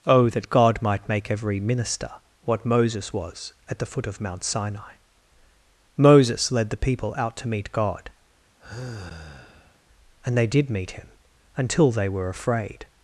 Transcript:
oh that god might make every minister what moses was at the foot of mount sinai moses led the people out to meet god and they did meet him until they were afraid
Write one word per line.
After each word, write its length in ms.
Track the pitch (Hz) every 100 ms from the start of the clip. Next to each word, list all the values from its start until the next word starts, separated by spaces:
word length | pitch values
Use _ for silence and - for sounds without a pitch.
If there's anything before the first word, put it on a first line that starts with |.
| -
oh 240 | 131 120
that 180 | 113 -
god 320 | 135 117 113
might 260 | 107 98 -
make 220 | 107 -
every 300 | 107 107 98
minister 500 | 104 123 110 - 117 - _ _
what 220 | - 110
moses 480 | 120 120 117 110 -
was 400 | 104 85 - - _ -
at 120 | 123
the 60 | 117
foot 200 | - 110
of 160 | 98
mount 220 | 101 87
sinai 500 | - 113 104 101 - - _ _ _ _ _ _ _ _ _ -
moses 540 | 143 143 123 - -
led 180 | 123 107
the 100 | -
people 340 | 135 127 107 135
out 180 | 117 -
to 140 | 113
meet 200 | 110 98
god 360 | - 104 - - _ _ _ _ _ - 113 127 110 87 80 78 67 62 - _ _ _ _ _ _ -
and 100 | 120
they 100 | 117
did 220 | 139 139
meet 220 | 104 92
him 180 | - - _ _ _ _ -
until 360 | 127 - 143
they 180 | 113 98
were 180 | 95 92
afraid 600 | 92 - 117 104 - - _